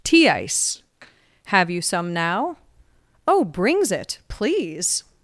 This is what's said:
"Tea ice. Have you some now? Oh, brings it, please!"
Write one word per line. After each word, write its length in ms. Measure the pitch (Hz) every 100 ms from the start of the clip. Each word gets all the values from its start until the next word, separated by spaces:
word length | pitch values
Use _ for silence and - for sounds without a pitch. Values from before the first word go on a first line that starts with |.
"Tea 260 | - 330 285
ice. 520 | 117 92 - - - _ _ - _ _ _
Have 240 | - 196 175
you 120 | 175
some 340 | - 180 175
now? 440 | 170 165 190 320 320 _ _ _ _ _ _ -
Oh, 160 | 381
brings 480 | 196 160 208 359 330
it, 280 | 170 - - _
please!" 760 | - 214 381 180 156 185 - _ _